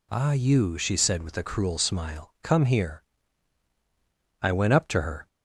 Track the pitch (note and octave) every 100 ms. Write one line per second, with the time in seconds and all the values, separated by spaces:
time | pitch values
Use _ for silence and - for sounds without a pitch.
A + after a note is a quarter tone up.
0 | _ A2+ C#3+ C#3 B2+ C#3 F#2+ E2 - F#2
1 | - F2+ E2 - - - F#2+ E2 - F#2
2 | D#2+ D2+ - _ - E3 C3 B2 F2 D#2
3 | _ _ _ _ _ _ _ _ _ _
4 | _ _ _ _ G2 F#2 G#2 D3 - G2
5 | D#2+ D2 - _